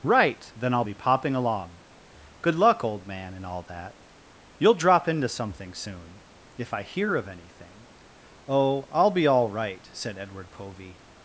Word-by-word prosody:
"Right, - - +3
then 125 +2 -2
I'll 120 0 +2
be 105 -3 -5
popping 130 +6 +1
along 105 -9 -3 0.6
good 170 -1 +2
luck, 220 - +5
old 105 -5 -5
man, 95 -1 -11
and 95 0 -14
all 90 -1 -9
that. 90 +2 -14 0.6
You'll 230 - +7
drop 175 -1 +5
into 155 -6 0
something 100 -6 -8
soon. 90 -1 -12 0.4
If 120 -1 -8
I 100 - -5
hear 200 - -2
of 100 - -3
anything" 85 -2 -20 0.6
"Oh, 135 0 +1
I'll 210 - +5
be 180 -6 +1
all 125 -5 +4
right," 105 -3 -7
said 110 -5 -8
Edward 95 -1 -14
Povey. 95 -2 -17
105 Hz, 165 wpm, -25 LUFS, 95-135 Hz, 0.6 s, You'll